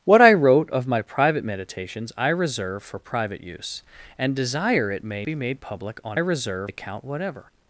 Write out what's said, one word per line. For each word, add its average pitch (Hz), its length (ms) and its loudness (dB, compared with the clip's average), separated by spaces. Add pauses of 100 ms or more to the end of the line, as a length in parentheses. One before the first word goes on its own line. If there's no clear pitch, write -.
What 208 180 8
I 233 120 10
wrote 147 380 6
of 127 160 -2
my 117 160 0
private 147 420 0
meditations 98 720 -8
I 127 120 0
reserve 117 540 -4
for - 140 -14
private 107 440 -6
use, - 420 -12 (340)
and 131 180 -2
desire 135 560 0
it 98 120 -6
may 104 240 -8
be 156 120 -6
made 135 260 -6
public 104 420 -10
on 107 140 -6
reserve 110 540 -4
account - 380 -12
whatever. 151 480 -10 (200)